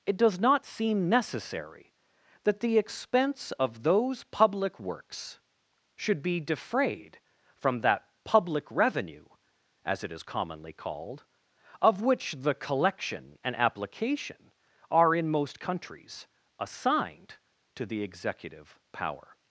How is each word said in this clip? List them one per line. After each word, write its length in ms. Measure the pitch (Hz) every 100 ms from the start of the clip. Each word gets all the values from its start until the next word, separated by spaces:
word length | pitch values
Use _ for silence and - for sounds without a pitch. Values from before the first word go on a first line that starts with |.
It 120 | - 190
does 220 | 226 180
not 260 | 233 285
seem 440 | - - 226 214 175
necessary 840 | 240 - 117 - 87 76 78 - _ _ _ _ _
that 160 | 214 202
the 180 | 233 226
expense 720 | 214 - - 254 269 277 -
of 300 | - 131 113
those 400 | 135 196 254 262
public 560 | - - 220 196 190 -
works 600 | 95 78 _ - - - _ _ _ _ _
should 280 | - - 170
be 160 | 165 175
defrayed 800 | 147 151 - 247 254 98 80 - _ _ _
from 260 | _ 135 123
that 280 | 117 101 _ _
public 460 | - 220 175 147 -
revenue, 540 | 123 233 165 90 76 76 _ _ _ _ _
as 180 | - 98
it 80 | 85
is 120 | 82
commonly 500 | - 113 87 80 80
called, 520 | - 92 78 85 143 _ _ _ _ - -
of 200 | 208 190
which 320 | 233 254 - 139
the 160 | 139
collection 800 | 135 - 139 180 - - 82 65 73
and 120 | 127
application 960 | 120 120 104 101 - 233 285 - - _ _ _ _ _
are 240 | 160 165
in 160 | 165 160
most 300 | 151 143 -
countries, 680 | - 180 - 78 82 - - _ _ -
assigned 760 | 101 - 254 294 92 76 - - _ _ _
to 100 | -
the 160 | 110 107
executive 760 | 104 90 113 - 80 78 76 - _
power. 460 | - 87 69 - _ _